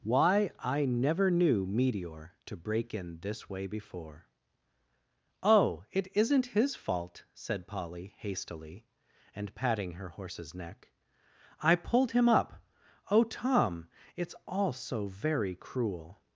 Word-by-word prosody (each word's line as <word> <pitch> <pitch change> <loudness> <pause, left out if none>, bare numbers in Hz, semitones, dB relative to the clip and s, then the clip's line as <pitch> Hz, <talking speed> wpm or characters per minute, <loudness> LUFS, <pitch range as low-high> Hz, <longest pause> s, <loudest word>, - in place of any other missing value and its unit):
"Why, 175 - +4
I 140 +3 0
never 145 +10 +2
knew 170 - +4
Meteor 95 -7 -2
to 105 - -8
break 110 +7 -3
in 85 -5 -7
this 105 +5 -7
way 95 0 -5
before." 90 -9 -10 1.2
"Oh, 195 - +5
it 190 0 -1
isn't 250 +5 +4
his 250 +4 +2
fault," 90 -1 -5
said 90 - -5
Polly, 90 -1 -8
hastily, 90 -1 -8 0.5
and 105 0 -7
patting 110 -7 -1
her 95 +1 -9
horse's 85 -3 -10
neck. 85 -2 -12 0.7
"I 165 +3 +7
pulled 240 +8 +2
him 240 0 +5
up. 235 - +3 0.5
Oh, 215 +3 +7
Tom, 215 - 0 0.3
it's 175 -1 -5
all 195 -4 0
so 120 -4 -4
very 100 -1 -1
cruel." 90 -5 -5
110 Hz, 130 wpm, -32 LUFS, -, 1.2 s, I